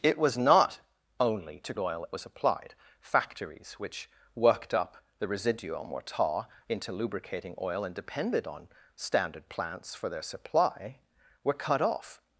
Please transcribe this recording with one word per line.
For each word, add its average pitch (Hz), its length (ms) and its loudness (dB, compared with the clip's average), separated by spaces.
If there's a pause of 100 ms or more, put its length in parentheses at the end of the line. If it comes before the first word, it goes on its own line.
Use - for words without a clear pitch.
It 156 140 4
was 143 200 4
not 139 420 6 (400)
only 95 400 0
to - 180 -8
oil 85 260 -2
it - 100 -10
was 95 140 -8
applied. - 480 0 (260)
Factories - 760 -2
which - 320 -8 (240)
worked 113 400 4
up 90 220 0 (240)
the 104 80 -2
residuum 98 640 -2
or 67 100 -6
tar 90 460 -2 (200)
into 104 240 -4
lubricating 95 680 -6
oil 92 240 -2
and 90 100 -8
depended 147 540 -4
on 73 200 -12 (280)
Standard 82 540 -2
plants - 440 -6
for - 140 -6
their 82 140 -6
supply - 760 -2 (440)
were 139 100 2
cut 139 280 0
off. - 400 -2 (180)